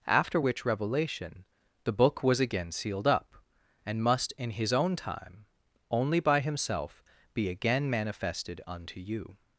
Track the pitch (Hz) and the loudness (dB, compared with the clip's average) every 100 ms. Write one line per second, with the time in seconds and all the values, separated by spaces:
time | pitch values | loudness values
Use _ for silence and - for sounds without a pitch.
0 | - 117 - 175 127 - 123 107 107 135 | 2 2 2 0 0 -2 -2 -2 0 -2
1 | 160 - 85 95 - _ _ _ - 104 | -2 -6 -10 -12 -20 _ _ _ -4 6
2 | 131 - 131 123 123 98 85 - 107 98 | 4 6 2 4 2 0 -4 -6 -4 0
3 | 123 120 - - _ _ _ _ - 113 | 2 2 0 -20 _ _ _ _ -6 0
4 | 117 127 - - 120 101 107 123 175 180 | 2 2 0 -6 -6 -2 0 2 2 -2
5 | - - - 101 107 _ _ _ _ 117 | -4 -8 -12 -20 -20 _ _ _ _ 0
6 | 135 165 165 143 139 147 - 92 73 - | 2 2 4 2 2 -4 -2 -2 -4 -12
7 | _ _ _ - 98 90 113 131 143 117 | _ _ _ -2 -2 0 0 2 2 0
8 | 107 - 92 - - 85 - 87 85 92 | -2 -4 -4 -4 -8 -10 -10 -10 -10 -12
9 | 92 110 - 98 _ | -6 -6 -6 -16 _